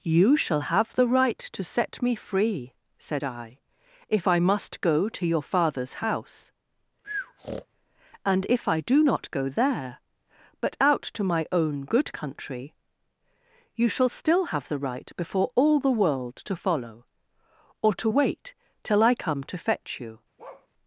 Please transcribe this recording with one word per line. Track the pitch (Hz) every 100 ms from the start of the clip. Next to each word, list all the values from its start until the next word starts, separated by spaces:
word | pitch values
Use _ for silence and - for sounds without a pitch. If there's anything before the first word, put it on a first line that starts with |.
"You | - 165 208
shall | 294 - 151
have | 143 170 220
the | - 247
right | 254 254 -
to | - -
set | 180 - - -
me | 247
free," | 233 - 190 226 180 123 _ _ _
said | - 147
I, | 139 120 113 127 _ _ _ _ _
"if | 208 190
I | 175
must | 175 202 - -
go | 175 151 214
to | - 170
your | 165
father's | - 180 165 139 127 -
house. | 226 143 - - - _ _ _ _ _ - 1077 - _ - - - _ _ _ _ -
And | 202 190 180
if | 247 -
I | 160
do | - 277
not | 302 165 -
go | 139 135
there, | 139 269 202 131 123 _ _ _ _ - _
but | - -
out | 277 285
to | - -
my | 190 165 160
own | 180 160 143
good | 139 240 -
country, | - 135 - - 123 135 _ _ _ _ _ _ _ _ _ _ -
you | 233
shall | - 254
still | - - 349 330
have | 151 -
the | 143
right | 139 123 - -
before | 170 190 185 -
all | 302 302
the | 269 233
world | 185 135 123 -
to | - 180
follow, | 196 156 117 113 _ _ _ _ _ _ _ _
or | 214
to | - 220
wait | 226 254 - - _ _ _
till | - 208
I | 226 247
come | - 143
to | 131 180
fetch | - - - -
you." | 117 113 _ _ - - _ _